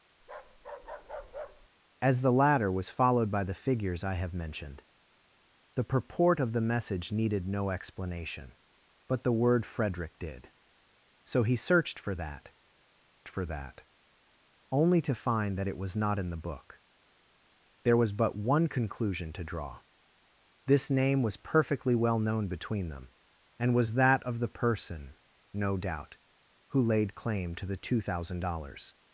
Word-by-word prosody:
As 130 -1 +4
the 130 -1 +4
latter 135 -5 +5
was 95 0 -2
followed 125 -3 +4
by 100 0 0
the 95 0 -4
figures 100 -9 -2
I 95 0 -2
have 90 0 -4
mentioned, 75 -5 -9 0.9
the 125 - 0
purport 155 +8 +2
of 125 -5 0
the 120 - +1
message 110 -6 -1
needed 105 -3 0
no 100 0 -2
explanation, 90 -3 -7 0.6
but 130 -2 -1
the 125 - +3
word 120 0 +4
"Frederick" 90 -7 -4
did. - - -11 0.7
So 125 - +2
he 125 +3 +2
searched 175 +8 +4
for 100 - -5
that 75 -5 -10 0.8
for 95 - -5
that, 70 -6 -10 0.9
only 165 +6 +5
to 140 -4 -1
find 110 -5 -1
that 100 - -2
it 100 - -4
was 95 +2 -5
not 105 -1 +1
in 90 -3 -3
the 85 - -6
book. 80 -3 -11 1.0
There 120 -1 +5
was 115 -3 +3
but 110 -1 0
one 145 +10 +3
conclusion 100 - -3
to 90 - -8
draw. 75 -7 -8 0.9
This 140 0 +5
name 135 0 +3
was 110 -5 0
perfectly 140 -5 +2
well 115 -1 +2
known 110 -1 0
between 90 +1 -5
them, 65 -4 -12 0.5
and 120 0 +2
was 115 -2 +3
that 130 0 +6
of 125 -2 -4
the 120 - -1
person, 85 - -2 0.4
no 100 -1 -1
doubt, 90 -6 -7 0.5
who 135 - +2
laid 110 -3 +2
claim 95 -7 -4
to 95 - -7
the 100 0 -4
two 115 +4 0
thousand 85 -2 -4
dollars. 85 -6 -6
105 Hz, 150 wpm, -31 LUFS, 90-120 Hz, 1.0 s, that